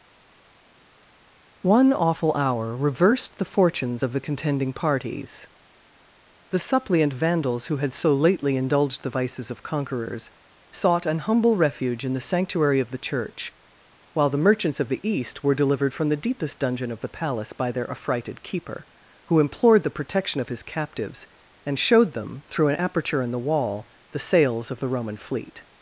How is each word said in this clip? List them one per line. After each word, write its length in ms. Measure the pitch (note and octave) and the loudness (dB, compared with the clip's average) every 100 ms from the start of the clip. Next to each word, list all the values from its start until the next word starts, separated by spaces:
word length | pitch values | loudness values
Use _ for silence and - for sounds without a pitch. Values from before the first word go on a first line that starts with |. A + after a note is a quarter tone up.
| _ _ _ _ _ _ _ _ _ _ _ _ _ _ _ _ | _ _ _ _ _ _ _ _ _ _ _ _ _ _ _ _
One 300 | F3+ A3+ C4+ | 4 6 6
awful 420 | C4+ E3 E3 D#3+ | 4 2 2 0
hour 420 | C#3+ C3+ A#2+ A2+ A#2+ | 2 0 0 -4 0
reversed 640 | C#3+ C3 F#3 B3+ - - | -2 4 4 4 -2 -6
the 60 | |
fortunes 600 | - - F3+ - B2 A#2+ | -2 2 2 2 -4 -2
of 120 | C3 | -2
the 60 | C3 | -2
contending 520 | - D3 D3+ C#3 C3 | -4 -4 -2 0 -2
parties. 760 | - D#3+ C#3 A2+ - G#2 - - _ _ _ _ _ _ _ _ _ _ | -2 0 0 -2 -8 -10 -16 -20 _ _ _ _ _ _ _ _ _ _
The 100 | F3+ | -4
suppliant 540 | - C4 B3+ E3+ D3 | 0 0 2 2 2
Vandals, 540 | B2+ D#3+ E3+ C#3 A#2+ - | 2 0 2 0 -2 -4
who 100 | D3 | -2
had 160 | C#3 | -2
so 220 | - D#3+ | 0 2
lately 420 | C#3 D#3+ F#3+ C#3+ C3 | 4 4 2 0 0
indulged 460 | C3 C#3+ C#3+ - | 2 2 0 -2
the 80 | C3+ | -4
vices 400 | B2+ B2+ - A#2 | -4 -4 -6 -10
of 120 | A#2+ | -10
conquerors, 680 | - D3+ C#3 B2+ A2+ A2+ - _ _ _ _ | -6 -4 -4 -6 -6 -8 -12 _ _ _ _
sought 320 | - F3+ E3+ | 0 2 2
an 140 | E3+ D#3+ | 0 -2
humble 380 | D3 A#3 A#3 G#3 | 0 2 4 4
refuge 460 | D3+ - B2+ A#2 | 2 2 -4 -2
in 120 | C3 | -4
the 60 | B2+ | -4
sanctuary 600 | - F3+ F#3+ E3+ D3 C3+ | -2 -2 0 0 2 2
of 120 | A#2+ | 0
the 120 | - | -6
church; 480 | - C3 A2 - - _ _ _ _ _ _ | -6 -4 -6 -10 -14 _ _ _ _ _ _
while 160 | - C#3+ | 0 2
the 100 | C#3+ | 4
merchants 400 | F3 G#3+ E3+ - | 4 4 0 -2
of 80 | A#2+ | -2
the 180 | C3+ G#3+ | -2 -2
East 380 | F#3 A#2+ - | -4 -4 -2
were 100 | C#3+ | 0
delivered 380 | C#3 C#3 C#3 C#3 | 2 2 2 0
from 160 | - D3+ | 0 -2
the 160 | D3 | 0
deepest 340 | A#3 B3+ D3+ - | -2 -4 -6 -2
dungeon 320 | C3 B2 B2 | -4 -2 -4
of 100 | A#2 | -6
the 120 | C3+ | -8
palace 400 | - D#3+ A#2+ G#2+ | -6 -4 -4 -6
by 180 | - B2 | -4 -4
their 200 | B2 A#2+ | -2 -6
affrighted 520 | - - B2 A2+ - | -6 -4 -4 -4 -12
keeper, 440 | - F3+ - - - _ _ _ - | -8 -8 -6 -12 -14 _ _ _ 2
who 120 | D#3+ | 4
implored 440 | D3 - A#3 A3 | 4 4 6 6
the 100 | D#3+ | 4
protection 480 | - C#3+ F#3+ F#3+ C#3+ | -6 -2 -2 -2 -4
of 80 | A#2+ | -4
his 140 | A#2+ | -8
captives, 640 | - - D3+ - G#2+ - - _ _ _ D3 | -8 -8 -6 -6 -8 -10 -18 _ _ _ -6
and 120 | C#3 | -2
showed 360 | - A3+ G#3 | 4 6 4
them, 280 | - G#2+ C3 - | 0 -8 -12 -8
through 220 | - D3+ | 0 0
an 120 | D3+ | 2
aperture 460 | F3+ E3+ - C#3+ | -2 -2 -2 -2
in 80 | B2 | -2
the 140 | A#2+ B2+ | -4 -2
wall, 420 | D#3 A#2 G2+ - _ _ | -2 -2 -4 -10 _ _
the 100 | C#3 | -8
sails 480 | - F3+ C3+ A#2 A#2 | 2 4 4 0 -6
of 80 | A#2+ | -6
the 100 | C3 | -4
Roman 280 | B2+ A2 G#2 | -2 -4 -8
fleet. 480 | - B2 - - - _ | -6 -6 -6 -18 -20 _